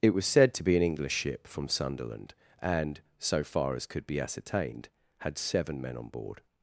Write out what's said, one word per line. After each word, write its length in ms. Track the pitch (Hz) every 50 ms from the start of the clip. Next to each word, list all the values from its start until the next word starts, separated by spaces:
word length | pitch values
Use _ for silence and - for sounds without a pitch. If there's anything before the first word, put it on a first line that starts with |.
It 140 | - 110 90
was 100 | 98 95
said 280 | - - 147 135 127 -
to 80 | - 80
be 120 | 92 87
an 60 | 87
English 320 | 85 85 80 76 71 67
ship 360 | - - - 71 65 - _
from 200 | - - - 71
Sunderland 680 | 69 - - 71 67 69 64 62 57 55 52 50 - - _ _ _ _ _
and, 400 | - 92 87 80 78 76 73 - _ _ _ _
so 240 | - - - 76
far 320 | 73 - - 82 69 67 65
as 120 | 62 -
could 200 | - - - -
be 140 | - 73 71
ascertained, 680 | 65 - - - - - - 101 80 62 57 - - - _ _ _ _ _ _
had 180 | - 73 73
seven 440 | - - - - 92 80 80 76 67
men 160 | 64 64 62
on 120 | 60 58 57
board. 320 | - 58 53 50 50 - _ _ _ _